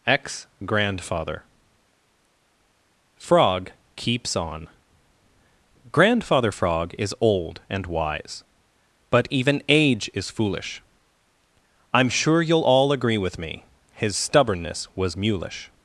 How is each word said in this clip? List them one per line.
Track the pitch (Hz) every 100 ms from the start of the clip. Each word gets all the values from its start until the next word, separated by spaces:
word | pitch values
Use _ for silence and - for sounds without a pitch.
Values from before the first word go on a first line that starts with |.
| -
Ex | 135 - - - _
GRANDFATHER | 98 107 101 95 - 85 80 80 _ _ _ _ _ _ _ _ _ _ _ _ _ _ _ _ _ _
FROG | - 175 120 92 92 - _ -
KEEPS | - 120 - -
ON | 82 78 80 _ _ _ _ _ _ _ _ _ _ _ 117
Grandfather | 143 196 240 - 147 113
Frog | - 92 82 85 -
is | 101 -
old | 117 98 82 82 _
and | 98 90
wise, | 82 78 76 - - _ _ _ _ _ _ _
But | 120 -
even | 135 127 143 -
age | 151 147 113 -
is | 98 -
foolish. | - 107 92 - - _ _ _ _ _ _ _ _ _ _ _
I'm | 123 127
sure | - 156 165
you'll | 160 165
all | 139 131 139
agree | 143 120 110
with | 90 -
me | 80 78 _ _ _
His | - 110 95
stubbornness | - 151 120 90 80 78 - -
was | 92 92
mulish. | 107 98 69 - - _